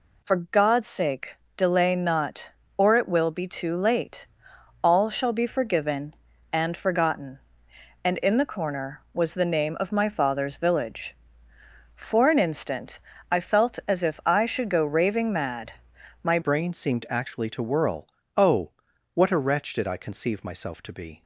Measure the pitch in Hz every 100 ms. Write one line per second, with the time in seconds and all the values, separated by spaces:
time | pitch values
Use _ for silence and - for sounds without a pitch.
0 | _ _ - 185 170 208 208 240 220 -
1 | 160 131 - - _ - 185 180 180 180
2 | 175 160 147 - - _ _ - 202 226
3 | - 170 165 160 180 - 170 175 202 233
4 | - - - _ - - _ _ 170 175
5 | 214 214 247 220 233 - 226 165 147 143
6 | 147 - _ _ _ 160 165 170 196 175
7 | 165 - 139 135 _ _ _ - - _
8 | 180 180 196 226 285 208 156 143 135 147
9 | _ 175 165 180 175 160 151 160 185 208
10 | 208 202 139 139 139 139 170 170 113 -
11 | - - _ _ - - - - _ -
12 | - 220 269 311 170 156 - 127 - -
13 | - - - 180 - 208 240 - - 185
14 | 170 - - 185 226 - 226 175 151 156
15 | 185 220 226 185 135 120 113 - _ _
16 | - _ - 170 156 147 175 170 147 120
17 | - 120 131 - 113 - 113 147 143 80
18 | - _ _ - 190 113 82 _ _ _
19 | _ - 185 175 131 143 - - 95 92
20 | - - 123 107 95 85 95 82 - 92
21 | 82 76